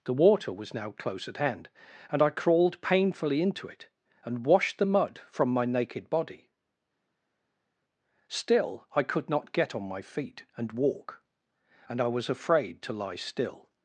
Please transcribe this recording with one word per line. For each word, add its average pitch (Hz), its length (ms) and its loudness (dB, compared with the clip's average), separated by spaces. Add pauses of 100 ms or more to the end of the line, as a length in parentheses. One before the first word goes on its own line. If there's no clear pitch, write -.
The 127 80 -2
water 165 380 4
was 98 220 -10
now 107 180 -6
close 95 360 -8
at 104 100 -12
hand, 110 320 -2 (420)
and 147 100 0
I 151 100 4
crawled 170 500 2
painfully 175 600 2
into 190 260 0
it - 200 -16 (360)
and 120 220 -6
washed 180 320 4
the 196 80 2
mud 196 440 0
from 127 220 0
my 123 140 2
naked 123 440 -2
body. - 420 -4 (1800)
Still, - 680 0
I 147 100 2
could - 260 -2
not 151 220 -2
get 160 220 0
on 107 80 -4
my 98 200 -8
feet - 440 -10 (100)
and 113 160 -6
walk 131 460 -2 (720)
and 123 120 -4
I 120 60 2
was 120 220 -2
afraid 127 540 0
to 123 100 -8
lie 98 240 -6
still. - 540 -6 (140)